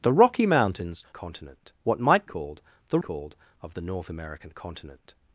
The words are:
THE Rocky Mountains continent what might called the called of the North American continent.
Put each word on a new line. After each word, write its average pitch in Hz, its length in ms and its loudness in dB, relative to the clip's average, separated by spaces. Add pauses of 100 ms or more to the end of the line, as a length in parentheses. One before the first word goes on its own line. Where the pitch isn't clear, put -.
THE 127 100 4
Rocky 226 340 6
Mountains 98 640 0
continent - 640 -16 (100)
what 113 160 0
might 160 260 4
called 73 360 -10 (300)
the 160 100 2
called 76 360 -8 (260)
of 87 140 -14
the 90 80 -8
North 90 300 -8
American 80 400 -12
continent. 80 640 -16 (200)